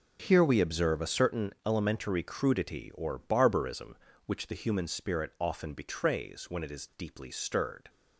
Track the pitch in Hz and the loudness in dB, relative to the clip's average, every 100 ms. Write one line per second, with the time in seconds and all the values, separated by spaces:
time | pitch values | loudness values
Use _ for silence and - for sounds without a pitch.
0 | _ - - 185 160 117 85 80 85 78 | _ -18 6 6 8 6 4 2 2 2
1 | 78 - 127 117 101 - 107 110 104 107 | -2 2 2 2 -4 -4 0 2 2 0
2 | - 90 - - 139 127 - 76 53 - | 0 -2 -2 -2 0 2 -2 -8 -10 -8
3 | 80 67 - 113 131 95 65 62 55 - | -6 -6 0 4 6 4 -2 -8 -14 -18
4 | _ _ - 101 - 98 117 101 85 - | _ _ -6 -6 -4 -6 -2 -2 -2 -6
5 | - 85 78 _ 85 - 80 71 - - | -4 -4 -4 _ -4 -4 -8 -8 -10 -2
6 | 165 104 52 - - 87 76 71 - - | -2 -2 -6 -14 -8 -6 -6 -10 -12 -10
7 | 80 - 67 - - 104 65 50 - _ | -12 -10 -12 -10 -4 -2 -2 -8 -20 _
8 | _ | _